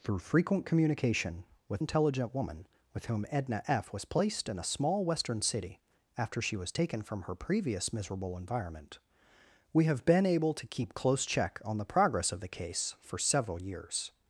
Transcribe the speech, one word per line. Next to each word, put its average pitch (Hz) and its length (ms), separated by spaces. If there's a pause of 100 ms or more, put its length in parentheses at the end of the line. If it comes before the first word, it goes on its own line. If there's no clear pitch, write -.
Through 98 180
frequent 175 460
communication 131 760 (260)
with 101 140
intelligent 139 560
woman 85 320 (300)
with 101 100
whom 107 240
Edna 131 380
F 120 260
was 98 100
placed - 460
in 101 80
a 87 60
small 180 420
western 127 380
city - 380 (360)
after 117 240
she - 140
was 92 160
taken 131 320
from 98 200
her 92 120
previous 160 580
miserable 95 440
environment, 87 600 (760)
we 160 140
have 151 180
been 180 220
able 160 300
to - 100
keep - 300
close 131 320
check - 360
on 110 140
the 104 80
progress - 460
of 101 80
the 92 80
case - 520
for - 200
several 101 420
years. 90 500 (180)